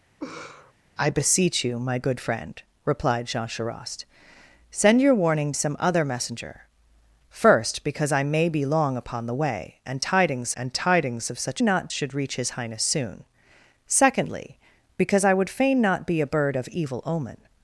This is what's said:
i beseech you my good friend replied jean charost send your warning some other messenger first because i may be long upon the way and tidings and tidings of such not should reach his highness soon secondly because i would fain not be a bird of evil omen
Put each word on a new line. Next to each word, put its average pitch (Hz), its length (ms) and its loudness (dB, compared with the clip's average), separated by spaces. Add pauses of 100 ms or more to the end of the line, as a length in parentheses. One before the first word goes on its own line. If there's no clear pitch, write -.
(1000)
i 143 120 2
beseech 165 520 2
you 123 160 -4
my 123 200 -2
good 127 200 0
friend 117 400 -6 (240)
replied 123 440 0
jean 113 200 -4
charost 113 580 -8 (680)
send 226 280 6
your 277 140 6
warning 156 400 2
some 143 280 -2
other 170 240 2
messenger 123 580 -6 (680)
first - 540 4
because 147 280 -2
i 139 120 2
may 156 260 2
be 151 160 0
long 143 320 0
upon 117 300 -8
the 120 80 -4
way 127 500 -4
and 131 160 -6
tidings 147 560 0
and 127 160 -8
tidings 139 580 0
of 123 80 -8
such - 260 -6
not 190 280 0
should 139 240 -6
reach 139 220 -4
his 123 140 -4
highness 113 300 -8
soon - 440 -4 (600)
secondly - 720 0 (400)
because 190 260 4
i 196 120 6
would 190 160 0
fain 269 280 2
not 190 280 2
be 170 120 0
a 147 80 0
bird 143 280 0
of 127 140 -4
evil 135 360 -6
omen 156 320 -4 (260)